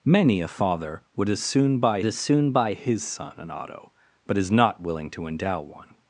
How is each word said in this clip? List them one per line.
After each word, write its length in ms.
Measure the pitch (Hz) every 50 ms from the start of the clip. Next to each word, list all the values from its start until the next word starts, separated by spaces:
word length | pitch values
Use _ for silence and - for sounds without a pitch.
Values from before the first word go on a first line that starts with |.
| _
Many 380 | 135 170 208 190 135 104 90
a 60 | 82
father 560 | 78 - - 104 92 87 82 80 76 78 82 _ _ _
would 140 | - 101 104
as 140 | 104 98 -
soon 360 | - - 139 139 139 135 127
buy 220 | 127 117 107 98 101
as 140 | 110 107 -
soon 340 | - - 147 147 147 143
buy 200 | 127 127 117 110
his 320 | 98 - - 123 117 101 -
son 300 | - - - - 71 -
an 140 | - 80 82
auto, 400 | 76 73 - - - - - _ _ _ _ _ _ _ _
but 120 | - 101
is 120 | 101 95 90
not 320 | 104 117 120 107 - -
willing 280 | 87 85 82 78 78 78
to 160 | - - 82
endow 320 | 80 80 80 92 95 95 82
one. 360 | 76 71 - - - _ - _ _